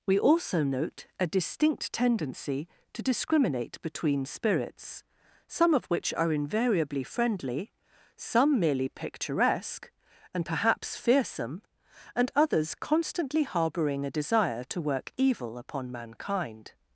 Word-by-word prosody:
We 195 0 +5
also 275 - +4
note 135 +2 -2
a 185 - +2
distinct 195 - 0
tendency 155 - -1 0.3
to 225 - -6
discriminate 255 - +1
between 150 -4 -1
spirits, 205 +10 -2 0.4
some 335 -2 +4
of 260 - +1
which 175 - 0
are 165 -1 +2
invariably 155 - +1
friendly, 190 - -2 0.4
some 265 +3 +3
merely 135 -6 +1
picturesque, - - -1 0.4
and 180 -2 -1
perhaps 185 +8 +1
fearsome, 220 - +1 0.5
and 245 0 +2
others 275 - +3
constantly 315 -1 0
harbouring 160 - 0
a 140 - -3
desire 150 - +1
to 175 - -2
work 140 -4 -2
evil 210 - +1
upon 125 0 -7
mankind. 120 - -6
170 Hz, 115 wpm, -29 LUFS, -, 0.5 s, We